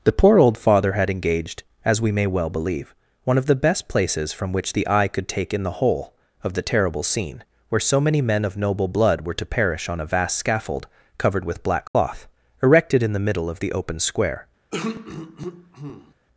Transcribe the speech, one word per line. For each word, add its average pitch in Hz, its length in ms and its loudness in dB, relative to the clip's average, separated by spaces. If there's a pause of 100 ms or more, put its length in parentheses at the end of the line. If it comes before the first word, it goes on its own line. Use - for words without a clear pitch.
The 113 80 4
poor 202 280 6
old 123 180 6
father 98 360 4
had 98 180 0
engaged, 82 500 -2 (240)
as 110 160 2
we 110 100 2
may 101 140 0
well 92 240 0
believe, 80 460 -4 (280)
one 127 140 2
of 131 80 0
the 143 100 4
best 151 320 0
places 80 460 -2
from 95 180 -6
which 92 220 -4
the 104 140 -2
eye 101 200 2
could 98 200 -6
take - 260 -4
in 101 80 -2
the 90 160 -4
whole 90 380 0 (280)
of 92 100 -4
the 92 100 -2
terrible 92 400 0
scene, - 400 -6 (260)
where 110 100 0
so 139 220 0
many 151 180 2
men 107 240 0
of 98 140 -4
noble 101 300 0
blood 90 400 2
were 85 80 -6
to - 100 -6
perish 90 440 -2
on 87 120 -4
a 78 40 -4
vast 90 320 -2
scaffold 107 500 -4 (320)
covered 95 260 0
with 82 180 -6
black 90 220 -2
cloth, - 460 -2 (340)
erected 139 400 4
in 107 80 0
the 101 80 -2
middle 90 320 -2
of 82 80 -8
the 101 140 -4
open 82 260 -4
square. 82 480 -4 (1900)